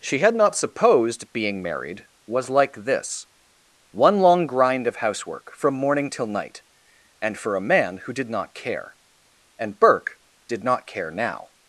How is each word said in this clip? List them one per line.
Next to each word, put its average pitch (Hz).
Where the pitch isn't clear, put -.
She -
had 202
not 214
supposed 131
being 104
married 82
was 120
like 131
this: -
one 175
long 175
grind 127
of 113
housework 95
from 139
morning 139
till 131
night, 101
and 107
for 104
a 98
man 113
who 123
did 123
not 101
care. -
And 107
Burke -
did 110
not 127
care 82
now. 85